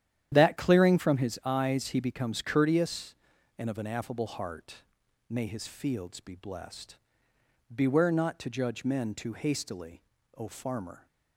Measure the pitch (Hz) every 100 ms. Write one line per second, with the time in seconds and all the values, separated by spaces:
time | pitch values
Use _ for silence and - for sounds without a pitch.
0 | _ _ _ 143 165 - - 180 185 180
1 | 160 135 127 - 131 135 131 135 - 127
2 | 127 - 120 107 - 151 151 165 170 -
3 | - _ _ _ _ - 113 107 107 117
4 | - 117 110 - 92 80 - - _ _
5 | _ _ _ 120 110 107 - - 143 117
6 | 90 - - 92 101 90 82 - - -
7 | _ _ _ _ _ _ _ 117 135 147
8 | 175 160 165 - 127 117 123 110 131 135
9 | 113 104 117 104 151 143 - 95 82 87
10 | _ _ _ - 110 - 131 127 87 -
11 | _ _ _